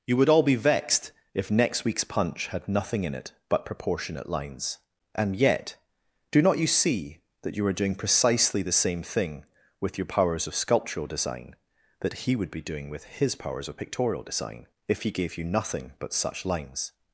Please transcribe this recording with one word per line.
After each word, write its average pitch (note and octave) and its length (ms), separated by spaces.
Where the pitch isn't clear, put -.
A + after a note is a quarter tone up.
You B2 120
would C3+ 120
all D#3 140
be C3+ 120
vexed - 560
if - 180
next A2 340
week's A2+ 180
Punch - 440
had - 200
nothing G2+ 360
in D#2 100
it C2 200
but - 180
proportionate E2+ 640
lines. C#2+ 500
And G2+ 220
yet, A#2 400
do - 100
not F#3 160
you D#3+ 100
see E2+ 520
that F2 120
you G#2 100
are G2 80
doing G2 220
precisely A#2 640
the F2+ 100
same F2 320
thing D#2 420
with - 180
your F#2 80
powers E2+ 420
of - 80
sculptural - 520
design B1+ 480
that - 180
he B2+ 160
would F#2+ 160
be E2 100
doing D2 280
with D2 160
his - 300
powers C#2 340
of - 80
pictorial G#2+ 480
design, A1+ 440
if G#2 140
he G#2+ 100
gave F2 260
you E2 60
nothing E2+ 560
but - 140
such - 320
lines. D2+ 480